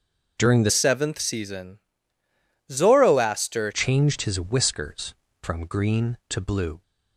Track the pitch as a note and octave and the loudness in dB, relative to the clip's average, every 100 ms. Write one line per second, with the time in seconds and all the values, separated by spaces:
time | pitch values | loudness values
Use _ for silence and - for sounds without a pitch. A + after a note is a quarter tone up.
0 | _ _ _ - A#2 A#2+ G#2 - C#3+ B2 | _ _ _ 0 4 4 4 2 0 0
1 | D3+ D#3 - A#2 G2+ F#2+ F#2 G2+ _ _ | -2 -4 -8 -8 -10 -12 -14 -20 _ _
2 | _ _ _ _ _ _ _ C3 F#3+ C#4 | _ _ _ _ _ _ _ 2 6 6
3 | A#3+ C3+ A2 G2+ - A2+ G#2+ - - C3 | 6 4 2 -2 -6 -4 -4 -4 0 2
4 | D3 - - F#2 F2 B2+ - - D2 - | 2 0 -4 -6 -2 -2 -2 -4 -12 -12
5 | - _ _ _ - E2 E2+ G2+ G#2 A2 | -14 _ _ _ -8 -8 -6 -2 0 0
6 | A#2 A#2+ _ - F#2+ G2+ E2+ D2+ _ _ | -2 -6 _ -8 -4 -4 -4 -8 _ _
7 | _ | _